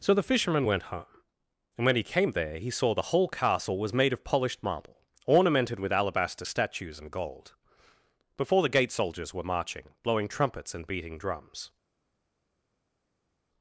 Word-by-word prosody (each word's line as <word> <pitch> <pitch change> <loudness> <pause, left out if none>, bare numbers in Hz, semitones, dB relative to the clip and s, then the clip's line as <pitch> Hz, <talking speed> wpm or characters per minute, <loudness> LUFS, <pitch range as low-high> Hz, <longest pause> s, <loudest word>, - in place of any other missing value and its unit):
So 200 - +5
the 200 - +3
fisherman 175 - +2
went 100 -5 +1
home, - - -9 0.7
and 120 - -3
when 130 -1 +6
he 115 - +2
came 185 +2 +2
there 80 -1 -3
he 120 +9 -6
saw 115 - +1
the - - -3
whole 180 +2 +5
castle 95 - 0
was 105 0 -3
made 130 +1 +4
of - - -9
polished 130 -3 -1
marble, - - -5 0.3
ornamented 135 -10 +5
with 95 +1 -3
alabaster 100 -1 0
statues 75 -2 -3
and 75 0 -14
gold. - - -9 0.8
Before 190 +8 +3
the 145 -6 0
gate 125 -4 +5
soldiers - - -3
were 90 -2 -7
marching, 90 -2 -4
blowing 110 -3 +1
trumpets - - -2
and 85 -1 -10
beating 85 -3 -7
drums. - - -8
120 Hz, 165 wpm, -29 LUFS, 95-140 Hz, 0.8 s, when